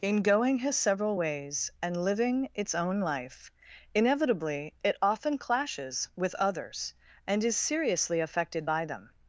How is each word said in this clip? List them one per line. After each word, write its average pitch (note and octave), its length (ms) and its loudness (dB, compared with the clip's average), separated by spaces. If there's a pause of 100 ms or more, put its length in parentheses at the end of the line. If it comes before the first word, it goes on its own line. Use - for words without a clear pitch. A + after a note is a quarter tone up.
In G3+ 220 2
going A3+ 340 4
his B3+ 180 0
several G#3 420 2
ways D3 640 -4
and F3 240 -2
living B3 480 0
its G3+ 220 -4
own F#3 260 0
life, C#3 500 -4 (440)
inevitably G3+ 880 2
it G3+ 180 2
often A3 380 2
clashes A#3 760 -4
with F3+ 200 -2
others F3 580 -4 (340)
and G#3 160 0
is A3+ 140 2
seriously G#3+ 640 0
affected D#3+ 460 -2
by D#3 220 0
them. A#2 240 -10 (180)